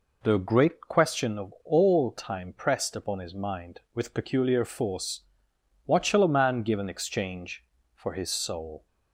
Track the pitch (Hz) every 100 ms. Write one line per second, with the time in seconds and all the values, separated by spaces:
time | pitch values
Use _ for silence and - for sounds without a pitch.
0 | _ _ 113 104 92 113 156 - - -
1 | 156 - 120 104 98 - - 156 196 170
2 | 120 - - 95 90 - - 131 - 110
3 | - 98 87 98 98 92 85 - _ 120
4 | - - - 131 127 123 113 - 113 92
5 | - - _ _ _ _ _ _ - 170
6 | - 208 180 139 131 123 107 104 98 87
7 | - - 95 90 85 - _ _ _ _
8 | 95 90 87 - - 87 80 76 _ _
9 | _